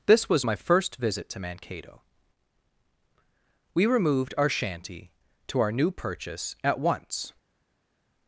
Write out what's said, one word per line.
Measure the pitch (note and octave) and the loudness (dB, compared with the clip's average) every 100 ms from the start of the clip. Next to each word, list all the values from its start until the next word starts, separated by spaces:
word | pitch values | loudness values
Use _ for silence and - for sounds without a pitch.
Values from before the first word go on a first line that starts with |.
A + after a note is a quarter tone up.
| - | 8
This | A3 - | 6 6
was | D#3+ | 0
my | A#2+ | 0
first | G#2 - F3 F#3 - | -4 2 2 2 -2
visit | A#2 G2+ - | -2 -2 -10
to | - | -10
Mankato. | F2+ F2 - F2 D2 G1+ _ _ _ _ _ _ _ _ _ _ _ _ _ _ _ _ _ | -10 -10 -12 -12 -12 -20 _ _ _ _ _ _ _ _ _ _ _ _ _ _ _ _ _
We | E3 | 0
removed | G#3+ B3 E3 C3+ C3 - | 2 4 4 2 0 0
our | C#3+ | 0
shanty | - G#2+ E2+ - F2 F#2 _ _ _ - | 0 -4 -6 -10 -14 -16 _ _ _ -4
to | C3 | 0
our | G#2+ | 0
new | A#2 E3 | 2 0
purchase | - A2 F2+ - E2+ - - | 0 -6 -6 -8 -8 -10 -4
at | C#3 C3+ | -2 0
once. | D#3 A2+ - - - _ _ _ _ _ _ _ _ _ | 0 -2 -6 -10 -10 _ _ _ _ _ _ _ _ _